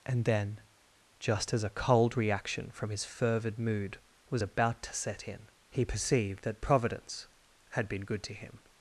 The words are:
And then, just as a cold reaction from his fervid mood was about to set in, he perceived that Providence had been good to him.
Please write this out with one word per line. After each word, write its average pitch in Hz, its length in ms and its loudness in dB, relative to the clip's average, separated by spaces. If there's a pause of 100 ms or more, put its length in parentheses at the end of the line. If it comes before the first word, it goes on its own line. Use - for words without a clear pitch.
And 120 200 0
then, 107 360 0 (580)
just - 340 0
as 113 100 2
a 101 60 -2
cold 117 480 4
reaction 107 560 0
from 107 180 -6
his 101 140 -4
fervid 113 560 0
mood 107 380 -2 (320)
was 117 140 0
about 117 420 0
to - 100 -12
set - 340 -6
in, 104 220 -12 (220)
he 127 140 2
perceived 104 600 0
that 110 160 -4
Providence - 640 0 (440)
had 110 180 -2
been 98 140 -4
good 101 220 -4
to - 80 -12
him. - 280 -16 (200)